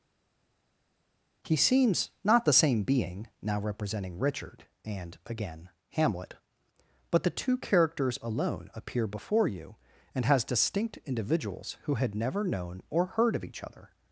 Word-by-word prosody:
He 160 - +2
seems 250 - +4
not 230 +3 +5
the - - +5
same 125 - +6
being, 105 -5 -1
now 105 0 -2
representing 100 -3 -5
Richard, 140 +2 -3 0.2
and, 95 -6 -8
again, 90 -7 -8 0.2
Hamlet; 105 - -1 0.8
but 170 - +3
the 180 - +1
two 255 -1 0
characters 160 - +2
alone 115 -1 -3
appear 115 -4 -3
before 200 - +1
you, 85 -6 -9 0.4
and 130 -3 -1
has 135 -3 +4
distinct 200 - +1
individuals 130 +4 -3
who 145 - -1
had 120 -4 -1
never 130 - -1
known 90 - -4
or 175 +3 +2
heard 225 +4 +2
of - - -2
each - - -9
other. - - -16
125 Hz, 140 wpm, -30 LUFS, 105-170 Hz, 0.8 s, same